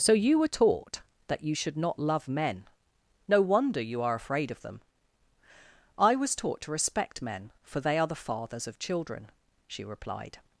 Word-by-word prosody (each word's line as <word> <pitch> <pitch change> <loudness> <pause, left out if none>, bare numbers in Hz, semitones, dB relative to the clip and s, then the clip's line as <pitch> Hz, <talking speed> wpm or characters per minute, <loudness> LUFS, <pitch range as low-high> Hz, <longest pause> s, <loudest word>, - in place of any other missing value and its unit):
"So 220 - +8
you 250 +9 +6
were 315 - +4
taught 435 +7 +2 0.2
that - - -3
you 155 0 -1
should 155 0 -3
not 170 +1 -1
love 155 0 0
men? 130 -9 -2 0.6
No 205 0 +7
wonder 210 +7 +3
you 120 +1 -4
are 120 -1 +1
afraid 140 +4 -2
of 120 - -10
them." - - -13 1.1
"I 215 +4 +7
was 270 0 +1
taught - - -4
to 150 - -9
respect 155 0 0
men 110 -3 -8
for 145 - -6
they 150 +2 +1
are 160 - +3
the 165 - -6
fathers 115 -3 -6
of 115 - -12
children," 165 - -5 0.4
she - - -9
replied. - - -10
155 Hz, 180 wpm, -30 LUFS, 120-205 Hz, 1.1 s, So